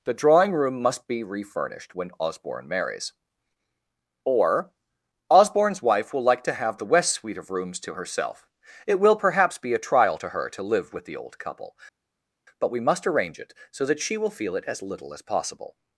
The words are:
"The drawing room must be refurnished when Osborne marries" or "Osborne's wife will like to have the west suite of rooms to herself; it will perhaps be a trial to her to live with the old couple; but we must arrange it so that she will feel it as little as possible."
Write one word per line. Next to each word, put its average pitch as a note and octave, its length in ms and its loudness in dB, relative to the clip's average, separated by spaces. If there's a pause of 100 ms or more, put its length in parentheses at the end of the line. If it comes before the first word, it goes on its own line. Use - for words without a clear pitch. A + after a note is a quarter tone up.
"The B2+ 120 -4
drawing E3+ 380 6
room C3 280 -2
must B2 260 -2
be A#2 160 -4
refurnished G2 680 -8
when F2+ 160 -6 (100)
Osborne C#2 480 -6
marries" D2 460 -6 (1120)
or B2 480 2 (560)
"Osborne's G3+ 540 6
wife G#2+ 280 2
will C3+ 120 -2
like B2 220 4
to D3 100 -2
have A2+ 240 -4
the G#2 100 -6
west E3 220 4
suite G#2 260 -6
of F2+ 140 -12
rooms F#2 300 -4
to E2+ 120 -10
herself; - 560 -6 (380)
it G3+ 120 2
will G#3 160 6
perhaps F#3+ 440 2
be A#2+ 160 -2
a A2 100 -4
trial A2 320 4
to F2+ 120 -8
her C#2 200 -6
to - 140 -10
live G2 280 0
with - 140 -10
the D2+ 120 -10
old B1 200 -12
couple; - 400 -12 (800)
but A#2+ 120 -2
we A#2+ 100 -4
must D#3+ 260 0
arrange A2+ 320 -2
it - 140 -18 (180)
so - 140 -4
that D3 160 -2
she A3 160 -6
will G#3+ 120 -2
feel G2 280 -6
it - 80 -6
as - 180 -8
little D#2+ 300 -10
as C#2+ 80 -16
possible." - 560 -6 (200)